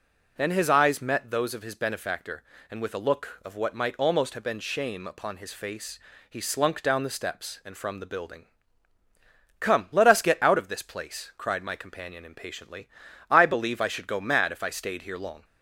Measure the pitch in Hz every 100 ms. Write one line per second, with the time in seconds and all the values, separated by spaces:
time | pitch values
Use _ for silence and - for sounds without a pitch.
0 | _ _ _ - 151 185 160 143 147 139
1 | 127 139 120 117 120 117 110 107 110 104
2 | 98 90 - 78 _ - - 110 110 98
3 | 120 139 - - 98 104 110 113 120 -
4 | 143 170 127 120 117 110 - - 135 95
5 | 92 - 107 92 98 - 104 107 - -
6 | - - _ 117 - - 147 160 143 135
7 | 135 - 95 - - - 101 95 104 98
8 | 92 95 85 82 - _ _ _ _ _
9 | _ _ _ _ _ _ 214 165 92 165
10 | 233 214 170 - 139 196 - 95 - 92
11 | 78 - - - - 95 98 90 92 92
12 | 90 87 82 82 90 - - 90 - -
13 | - - - 156 170 127 117 120 110 -
14 | 95 101 104 139 87 85 95 - 101 90
15 | 98 92 95 78 _ _